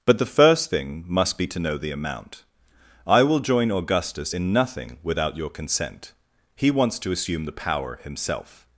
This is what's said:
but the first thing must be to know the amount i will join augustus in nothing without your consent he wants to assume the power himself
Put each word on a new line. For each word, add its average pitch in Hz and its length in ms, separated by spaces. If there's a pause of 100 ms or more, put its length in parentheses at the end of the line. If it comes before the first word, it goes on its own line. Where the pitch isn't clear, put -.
but 117 120
the 127 80
first 160 440
thing 76 380
must 92 300
be - 100
to 92 120
know 78 180
the 73 140
amount 71 520 (600)
i 110 180
will 151 160
join 120 320
augustus 90 640
in 90 220
nothing 69 500
without 78 340
your 78 120
consent - 640 (420)
he 139 160
wants 131 300
to 95 100
assume 82 340
the 73 80
power 67 500
himself - 640 (100)